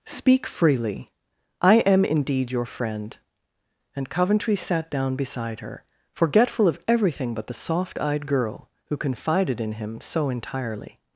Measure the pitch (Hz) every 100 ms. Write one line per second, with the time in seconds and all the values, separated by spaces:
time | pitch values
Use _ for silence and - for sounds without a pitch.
0 | - - - 262 - - 160 127 113 110
1 | 127 _ _ _ _ _ 180 220 - 190
2 | 190 156 135 135 123 123 120 - 117 107
3 | 107 - _ _ _ _ _ _ _ -
4 | 135 175 180 208 - 202 - 165 156 139
5 | 135 131 135 127 113 110 113 110 _ _
6 | _ - 160 208 247 - 196 - - 233
7 | 196 - 123 113 - - - 165 185 -
8 | 147 147 143 139 113 107 - _ _ 147
9 | 139 123 - 170 170 117 110 107 110 113
10 | - 160 147 123 - 135 123 110 - _
11 | _